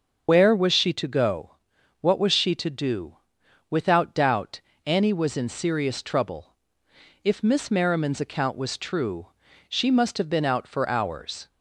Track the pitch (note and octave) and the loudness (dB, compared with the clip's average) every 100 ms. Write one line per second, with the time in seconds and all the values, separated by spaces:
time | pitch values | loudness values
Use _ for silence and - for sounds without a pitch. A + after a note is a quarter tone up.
0 | _ _ - E3+ G3+ A3 F3+ - F#3 - | _ _ 4 6 6 4 2 2 0 -2
1 | D3 C3+ A#2 F2 - _ _ _ _ _ | -4 0 0 -2 -10 _ _ _ _ _
2 | D#3+ F#3 G3 - F#3+ E3+ E3 C3+ C#3 G#2+ | 0 2 2 0 0 -2 -6 -4 -4 -4
3 | D#2 _ _ _ _ _ _ D#3 - F3 | -6 _ _ _ _ _ _ -2 4 2
4 | - - C3+ A2+ - - _ _ C#3+ F3+ | 2 2 2 2 -2 -16 _ _ -2 0
5 | G#3+ F#3 D#3 C#3 A#2+ - E3+ D#3+ C#3 B2 | 2 0 -2 -2 -6 -4 -2 -2 -2 -4
6 | - C#3+ G#2+ D#2+ - _ _ _ _ _ | -2 -2 -2 -8 -16 _ _ _ _ _
7 | - _ G3+ G#3 G#3+ C#4+ - G3 F3+ E3+ | -20 _ -4 0 0 0 0 0 2 0
8 | D3 C#3 D3 - C3 - C3 - - F3+ | -2 -4 -6 -4 -4 -4 -8 -8 -6 -4
9 | A#2 E2+ E2+ _ _ - _ - B3 B3+ | -4 -4 -12 _ _ -20 _ -2 2 2
10 | A#3+ - E3 D#3+ D3 B2 - C#3 C3 A#2 | 2 -2 -2 0 0 -2 -2 -4 -2 0
11 | G2 D#2 - - - _ | -2 -6 -12 -16 -18 _